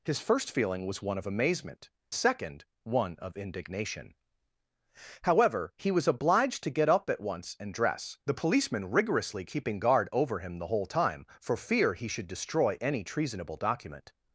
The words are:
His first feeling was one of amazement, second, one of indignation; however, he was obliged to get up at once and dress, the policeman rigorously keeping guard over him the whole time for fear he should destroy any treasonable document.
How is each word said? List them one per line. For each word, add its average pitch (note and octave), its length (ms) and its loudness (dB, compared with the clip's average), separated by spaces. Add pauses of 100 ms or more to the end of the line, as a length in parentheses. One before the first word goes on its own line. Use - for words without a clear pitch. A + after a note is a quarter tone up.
His D3 160 0
first - 300 2
feeling F#2 380 0
was F#2+ 160 -6
one G2 160 -2
of F#2 80 -6
amazement, G#2 640 -2 (220)
second, E2+ 520 -2 (180)
one A2+ 340 0
of F2+ 180 -10
indignation; F#2+ 800 -8 (1080)
however, E3 520 4
he - 160 0
was F3 160 4
obliged F3 560 2
to D3 140 -2
get D3+ 100 6
up F3+ 220 4
at B2+ 100 0
once F2+ 400 -6
and G#2 140 -8
dress, - 540 0
the C#3 100 0
policeman D#3+ 540 2
rigorously C3 520 0
keeping A2 360 -4
guard A2+ 340 4
over A#2+ 280 0
him F2 180 -8
the E2+ 100 -6
whole G#2 160 0
time G2 400 -2 (160)
for A#2 160 -2
fear D#3+ 380 0
he A#2 140 -8
should G2+ 180 -6
destroy G#2 520 0
any B2 240 -2
treasonable F#2 540 -4
document. F2 560 -4 (220)